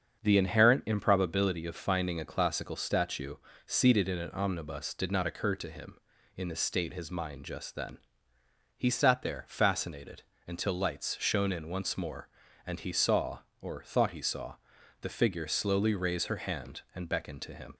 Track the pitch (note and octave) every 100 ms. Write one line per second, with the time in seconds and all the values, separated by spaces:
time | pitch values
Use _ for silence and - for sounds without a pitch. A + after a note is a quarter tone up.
0 | _ _ G#2+ G2+ F#2+ A2 A2+ C3+ - G#2
1 | A2 G2 F2+ F#2+ G2 E2+ E2 - - F#2
2 | F#2 E2+ D#2 - E2+ - E2+ E2 - F#2+
3 | F2 - C#2 C#2+ - - - - B2+ A2
4 | F#2 F2+ F2 F#2+ G2 F2 D2+ D2+ - -
5 | F#2 F#2+ E2+ - G#2 F#2+ D#2+ D#2+ C#2+ -
6 | _ _ _ - F2+ D#2+ - F#2+ E2 E2+
7 | D2+ F2+ D#2 C#2 C#2 C#2 - - A#1+ -
8 | _ _ _ _ _ _ _ _ B2 -
9 | C#3 B2+ - C#2 - - G2+ F#2 F2+ D2
10 | - - _ _ - E2+ G#2 F2+ F#2 D2+
11 | - - - G#2 G2 F2 D#2 F#2 - -
12 | E2+ C#2 - _ - - - F2+ F#2 -
13 | - G#2 C2+ - _ _ F#2 D2 - B2+
14 | A2 D#2+ - D2 B1 - _ - - _
15 | - - A#2 - D#2 - G2+ G2 A2 G2+
16 | F2+ F2 - F2 - D#2+ C2 D2 _ F#2
17 | E2+ E2+ - C#2+ - D#2 -